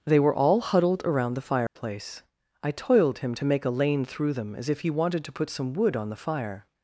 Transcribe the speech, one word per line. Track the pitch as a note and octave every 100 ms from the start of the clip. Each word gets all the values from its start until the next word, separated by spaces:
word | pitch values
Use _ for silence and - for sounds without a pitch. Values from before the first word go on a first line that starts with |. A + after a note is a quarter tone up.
They | - D3+
were | C#3+
all | - C#3+ G#3+
huddled | - F#3 F3 F#3
around | - C#3+ A#2+
the | B2+
fireplace. | - C3 A#2 - A#2 G2+ - - _ _ _ _
I | D3
toiled | D3 - B3 D3+ B2
him | B2+
to | A#2+ C#3+
make | C#3+ B2+
a |
lane | B2 C#3+ C#3+ B2+
through | - D3
them | B2+ G#2 A2
as | B2
if | D3
he | E3+
wanted | D3+ E3+ E3+
to | D3
put | - D3+
some | - C3
wood | D3 A3+ A#2+
on | G#2+
the | G#2+
fire. | - D#3 A2 G2 _ _